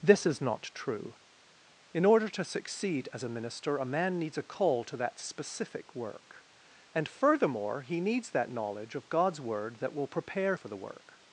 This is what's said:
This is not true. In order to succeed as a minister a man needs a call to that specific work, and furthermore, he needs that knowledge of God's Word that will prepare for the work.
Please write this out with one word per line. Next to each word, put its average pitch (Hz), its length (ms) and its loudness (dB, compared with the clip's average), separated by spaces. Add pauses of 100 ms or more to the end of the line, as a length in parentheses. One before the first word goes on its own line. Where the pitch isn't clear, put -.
This 196 220 8
is 156 160 2
not 120 320 -2
true. 117 420 -6 (760)
In 170 120 2
order 220 240 8
to - 140 -6
succeed - 680 -4
as 117 100 -6
a 123 60 -4
minister 117 480 -4
a 135 80 -2
man 175 340 0
needs 156 180 -4
a 147 60 -4
call 135 420 2
to - 120 -10
that 120 220 -4
specific - 760 -10
work, - 500 -10 (500)
and 156 140 0
furthermore, 143 720 2
he 135 180 -4
needs 220 320 0
that 120 200 2
knowledge 110 440 -4
of 135 140 -8
God's 165 320 2
Word 113 400 -4
that 131 120 -4
will 143 140 -2
prepare 190 500 -2
for - 140 -10
the 104 80 -8
work. - 420 -14 (140)